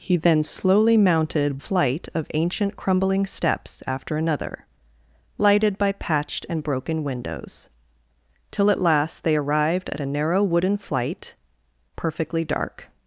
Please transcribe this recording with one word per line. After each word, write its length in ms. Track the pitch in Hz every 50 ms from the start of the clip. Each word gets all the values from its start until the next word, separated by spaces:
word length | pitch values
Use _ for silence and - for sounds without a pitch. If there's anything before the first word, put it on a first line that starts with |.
| -
He 140 | - 180
then 260 | 165 - 175 160 156 156
slowly 540 | - - - - 185 190 208 220 226 226
mounted 640 | 220 202 185 170 160 156 151 - 151 143 147 139
flight 540 | 139 - - 196 185 151 123 131 165 - - -
of 120 | 170 151 - -
ancient 440 | 151 165 175 - - 202 202 -
crumbling 480 | - - 196 185 185 190 190 190 190 196
steps 580 | - - - 180 151 101 - _ - - - -
after 300 | - 131 135 - - 151
another, 500 | 156 160 165 151 - - - - - _ _ _ _ _ _ _ _ _ _ _ _ _ _ _
lighted 400 | - 202 208 202 202 214 214 196
by 140 | _ 202 196
patched 540 | 196 _ - - 160 147 151 - - - -
and 160 | - 170 160 151
broken 400 | 156 139 131 - - 160 160 147
windows, 640 | 143 127 123 - 82 82 65 - - - - - _ _ _ _ _ _ _ _ _ _ _ _ _ _ _ _ _
till 200 | - - 202 202
at 100 | 202 -
last 460 | 185 170 156 147 151 160 - - -
they 100 | 160 156
arrived 540 | 151 143 139 147 151 151 156 175 185 - -
at 100 | - -
a 60 | 143
narrow 360 | 139 143 147 151 160 175 196
wooden 360 | 208 185 165 170 170 190 208
flight, 580 | 202 - - - 127 120 131 185 _ - - - _ _ _ _ _ _ _ _ _ _ _ _
perfectly 480 | - - 160 - - 160 - - 165 165
dark. 420 | - - - - - _ - - - _ _ _